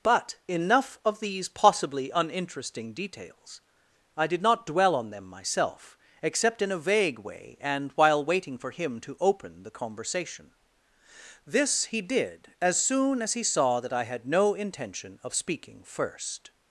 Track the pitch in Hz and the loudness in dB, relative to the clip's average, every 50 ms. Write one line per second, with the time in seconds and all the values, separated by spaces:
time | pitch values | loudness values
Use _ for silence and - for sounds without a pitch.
0 | _ 214 247 - - - - _ _ - 180 170 170 185 226 269 262 - - _ | _ 4 2 2 0 -4 -18 _ _ -4 -4 -2 2 4 4 2 2 0 -12 _
1 | _ 220 208 202 220 208 190 190 180 - _ - - 208 185 - - 151 139 139 | _ -2 -2 -2 -8 -6 -6 -6 -8 -8 _ 6 6 6 6 6 -4 -2 -2 -4
2 | 131 135 - 170 165 160 156 185 180 175 - 143 123 - _ 123 113 113 107 165 | -4 0 0 0 0 0 -2 -6 -6 -6 -8 -10 -10 -8 _ -8 -10 -8 -8 -8
3 | 196 196 - - 92 - - _ _ - - - _ _ _ _ _ _ _ _ | -8 -8 -8 -14 -16 -16 -16 _ _ -20 -20 -20 _ _ _ _ _ _ _ _
4 | _ _ _ 156 156 151 175 170 185 226 233 226 - - 147 175 190 185 165 127 | _ _ _ -2 0 0 0 2 4 4 4 4 0 -2 2 4 4 6 4 2
5 | 113 107 104 101 95 92 92 95 98 - - 196 156 107 - - - - - _ | -2 -4 -10 -14 -14 -14 -16 -8 -6 -2 0 0 0 0 -2 -10 -20 -20 -20 _
6 | _ _ _ _ - 160 - - 226 226 226 - 202 196 196 175 139 180 202 220 | _ _ _ _ -4 -2 0 4 2 2 2 2 -2 -2 -2 -4 0 2 2 4
7 | 196 165 123 107 98 98 85 87 90 - - _ - 143 139 139 143 135 - - | 4 2 -2 -4 -12 -12 -14 -12 -16 -18 -16 _ -4 -2 -2 -2 -4 -4 4 6
8 | 156 156 151 147 143 143 180 190 180 151 131 120 - 131 - - 170 143 120 113 | 8 8 8 6 2 0 0 0 -2 -6 -12 -8 -8 -10 -6 -6 -6 -6 -6 -8
9 | - - 127 _ 175 196 190 - - 90 82 87 95 110 - - 123 110 107 107 | -10 -12 -6 _ 2 2 2 2 -6 -16 -16 -16 -18 -18 -12 -10 -10 -10 -8 -10
10 | 110 - - 180 165 - - - - - _ _ _ _ _ _ _ _ _ _ | -8 -6 -6 -6 -6 -8 -14 -18 -20 -20 _ _ _ _ _ _ _ _ _ _
11 | _ _ - - - - - _ _ 143 151 247 294 262 - - - - - 220 | _ _ -20 -20 -20 -20 -20 _ _ -2 0 0 2 2 0 -2 -2 -2 -4 -6
12 | 190 180 - 226 127 90 85 - - - _ _ 175 180 180 - - - 262 269 | -4 -2 -2 -2 -2 -2 -6 -16 -20 -20 _ _ 0 2 2 2 2 2 2 2
13 | 269 269 269 247 226 208 - 240 220 - - 165 139 127 123 123 117 123 127 123 | 2 2 2 0 -2 -2 -4 -2 -2 0 2 4 4 4 4 2 0 -2 -2 -2
14 | 117 113 127 120 113 131 156 185 208 208 196 185 208 202 180 - 131 101 90 - | -2 -2 -6 -8 -4 2 4 4 4 4 2 0 -4 -8 -6 -8 -10 -10 -10 -12
15 | - 98 95 _ - 127 - - - - 165 - - - 110 104 - - - - | -12 -14 -16 _ -10 -4 -4 -4 -2 -2 -6 -6 -8 -18 -20 -20 -20 -12 -4 -4
16 | 139 98 - - - - - - _ - _ _ _ _ | -4 -4 -4 -8 -10 -10 -10 -12 _ -20 _ _ _ _